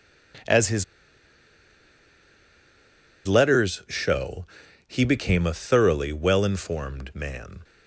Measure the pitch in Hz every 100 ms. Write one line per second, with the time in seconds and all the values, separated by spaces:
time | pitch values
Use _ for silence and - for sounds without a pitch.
0 | _ _ _ - - 117 104 110 95 _
1 | _ _ _ _ _ _ _ _ _ _
2 | _ _ _ _ _ _ _ _ _ _
3 | _ _ 98 104 143 135 101 - - -
4 | - 69 64 - 92 - - _ _ -
5 | 123 131 - 90 85 - - 123 107 73
6 | 71 76 87 95 101 95 - 82 69 69
7 | 65 71 73 64 52 - - _